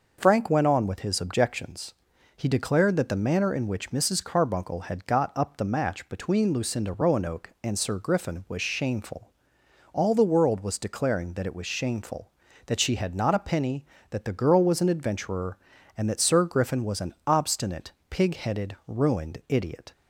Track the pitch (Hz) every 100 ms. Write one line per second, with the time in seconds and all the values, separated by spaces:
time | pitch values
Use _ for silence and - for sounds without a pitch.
0 | _ _ 185 220 226 156 147 139 101 95
1 | 104 95 92 - 120 - - 90 - _
2 | _ _ _ _ 139 135 - 147 196 175
3 | 123 98 110 180 196 - 110 92 - 131
4 | - 185 - 175 143 92 90 87 - 92
5 | - 123 139 135 143 - 101 131 113 -
6 | - 95 - 202 208 131 113 120 101 90
7 | 170 131 87 82 - _ 113 101 - 98
8 | 104 180 - 87 92 90 - - 135 120
9 | - - - _ _ _ _ _ _ -
10 | 190 226 208 160 156 104 101 - 101 -
11 | 135 101 87 87 92 90 87 - 127 113
12 | - - - _ _ - - 117 - 117
13 | 95 90 117 190 - 160 131 139 _ -
14 | _ 107 - 95 131 180 180 165 180 170
15 | 120 101 - 95 92 90 _ - - -
16 | 107 104 - 170 175 135 123 127 107 101
17 | 92 - - 156 143 - 104 82 - _
18 | _ - 185 165 117 104 101 - - 113
19 | 147 101 80 92 - 131 87 - - _